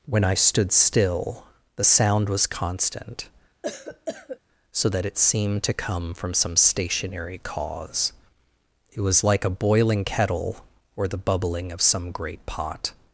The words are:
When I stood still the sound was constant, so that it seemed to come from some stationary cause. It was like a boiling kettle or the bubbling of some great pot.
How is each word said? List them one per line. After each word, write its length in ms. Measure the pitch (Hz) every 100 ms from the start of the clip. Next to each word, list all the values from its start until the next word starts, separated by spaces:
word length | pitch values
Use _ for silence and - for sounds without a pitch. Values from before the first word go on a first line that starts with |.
When 180 | - 107
I 100 | 95
stood 380 | 95 - - 95
still 720 | 107 - 120 95 87 - - - _ _ -
the 80 |
sound 460 | 101 - 107 104 104
was 180 | 95 -
constant, 800 | - 87 95 - - - - - _ _ _ - - - - - - - 254 _ _ _
so 160 | - 110
that 160 | 92
it 140 | 95 -
seemed 440 | - 113 104 104
to 100 | -
come 400 | - - 90 85
from 220 | 85 90
some 220 | 90 90 85
stationary 840 | - - 87 - 95 90 85 90
cause. 720 | - - 76 80 80 - - - _ _ _ _ _ _ _
It 60 | -
was 220 | 98 90
like 220 | 104 101
a 60 | 101
boiling 540 | 92 104 107 113 107
kettle 600 | 95 - 104 85 92 - - _ _ -
or 100 | 95
the 100 | 95
bubbling 540 | 104 92 87 85 90
of 100 | 85
some 300 | - 92 87
great 340 | 87 82 87 -
pot. 480 | - 78 - - - _